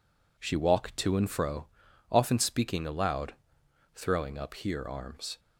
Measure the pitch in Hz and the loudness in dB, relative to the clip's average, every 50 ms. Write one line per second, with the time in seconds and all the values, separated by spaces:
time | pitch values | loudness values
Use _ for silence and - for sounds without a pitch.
0 | _ _ _ _ _ _ _ _ - - 92 78 76 85 90 92 - - - - | _ _ _ _ _ _ _ _ -4 -2 0 2 6 6 4 4 2 -6 -8 -2
1 | - 98 95 98 101 98 - - 82 71 73 76 80 - _ _ - - - - | 0 2 2 2 2 0 0 -2 -2 -2 -2 -6 -10 -12 _ _ -20 -20 -20 -20
2 | _ _ - 117 127 - 127 117 - - - 127 117 - - 85 80 78 76 82 | _ _ 4 4 4 4 2 2 2 0 0 0 0 0 -2 -4 -4 -4 -2 0
3 | 98 90 73 67 76 - - _ _ _ _ _ _ _ _ _ _ _ _ - | 0 0 0 -2 -4 -6 -10 _ _ _ _ _ _ _ _ _ _ _ _ -6
4 | - - 90 85 78 69 69 71 69 - - - - 101 85 71 64 - 67 67 | 0 0 2 2 0 -4 -6 -8 -8 -10 -10 -6 -4 -4 -2 -2 -4 -6 -6 -8
5 | 64 65 71 - - - - - _ _ _ | -8 -10 -12 -10 -10 -10 -10 -12 _ _ _